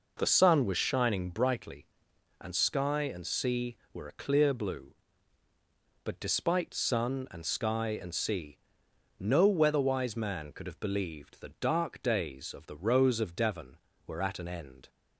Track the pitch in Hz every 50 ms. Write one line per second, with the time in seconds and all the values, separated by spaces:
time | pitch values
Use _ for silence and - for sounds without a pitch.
0 | _ _ _ - 117 - - - 185 180 165 147 123 98 92 - - - - 131
1 | 123 120 104 95 90 90 85 110 120 131 127 - - - 73 71 - _ _ _
2 | _ _ _ _ _ _ _ _ - 90 90 - - - - 139 139 143 147 151
3 | 147 139 92 90 107 - - - - 123 123 120 123 123 113 _ _ _ _ 87
4 | 76 71 - - - - 139 147 151 143 135 113 110 98 82 69 67 69 - _
5 | _ _ _ _ _ _ _ _ _ _ _ _ _ _ _ _ _ _ _ _
6 | _ 113 101 _ - - - - - 165 175 185 175 - - - - - 123 113
7 | 117 127 135 135 127 - - 85 - - - - 117 110 110 113 113 110 107 101
8 | - 90 - - - - 107 92 78 73 71 _ _ _ _ _ _ _ _ _
9 | _ _ _ _ 90 104 131 156 190 208 202 165 156 151 147 147 131 135 131 131
10 | 131 123 107 113 110 104 95 82 76 73 - - 92 87 82 _ - 98 98 101
11 | 98 85 78 76 71 - - - - 73 - _ - 127 151 170 170 135 - -
12 | - 123 113 101 85 76 67 67 - - - 73 - - 78 73 87 110 123 131
13 | 135 131 120 107 113 87 85 - 117 110 98 85 71 64 65 - _ _ _ _
14 | _ - 80 85 95 95 87 - 87 87 90 87 78 67 64 65 - - _ _
15 | _ _ _